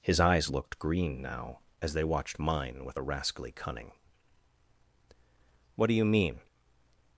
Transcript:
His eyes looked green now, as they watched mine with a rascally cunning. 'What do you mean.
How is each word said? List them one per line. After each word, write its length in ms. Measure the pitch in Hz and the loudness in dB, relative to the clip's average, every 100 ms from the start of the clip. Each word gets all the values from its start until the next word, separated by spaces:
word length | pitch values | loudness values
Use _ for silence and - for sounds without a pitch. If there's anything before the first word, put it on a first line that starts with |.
His 180 | - 85 | 2 4
eyes 300 | 87 87 76 | 6 4 2
looked 320 | 67 - - | -4 -6 -6
green 420 | 78 87 85 64 | -2 0 0 -4
now, 380 | 64 64 64 - _ _ | -8 -8 -10 -14 _ _
as 100 | 80 | -4
they 120 | 78 | 0
watched 340 | 80 78 - - | 0 0 -2 -4
mine 480 | 76 78 65 65 | 0 0 -4 -8
with 160 | 62 69 | -10 -8
a 40 | |
rascally 500 | 67 69 - - 62 | -6 -4 -6 -6 -12
cunning. 400 | - - 60 - - _ _ _ _ _ _ _ _ _ _ _ - _ _ _ _ _ - | -8 -10 -8 -14 -20 _ _ _ _ _ _ _ _ _ _ _ -20 _ _ _ _ _ 0
'What 120 | 113 | 4
do 60 | |
you 120 | 113 110 | 6 6
mean. 360 | 107 85 60 - _ _ _ _ _ _ | 6 4 -2 -16 _ _ _ _ _ _